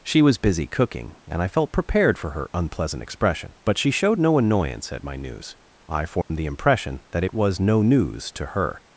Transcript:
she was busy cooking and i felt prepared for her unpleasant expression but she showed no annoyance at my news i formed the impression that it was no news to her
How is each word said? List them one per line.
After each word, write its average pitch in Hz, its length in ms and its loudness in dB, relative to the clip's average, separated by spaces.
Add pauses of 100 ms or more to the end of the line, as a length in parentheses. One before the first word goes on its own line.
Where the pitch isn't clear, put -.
she - 180 4
was 147 180 6
busy 82 280 0
cooking - 500 -4 (100)
and 82 160 -2
i 90 40 0
felt 151 240 0
prepared 180 460 2
for 82 140 -6
her 71 240 -8
unpleasant 80 480 -4
expression - 500 -2 (120)
but 104 120 2
she 139 140 0
showed 208 280 0
no 160 200 4
annoyance 98 560 0
at 65 100 -10
my 69 140 -8
news 64 400 -12 (320)
i 78 160 -2
formed 82 320 -4
the 80 80 -4
impression 73 680 0
that 87 140 0
it 92 100 -2
was 101 260 0
no 107 220 4
news 101 520 2
to 73 140 -8
her - 360 -4 (120)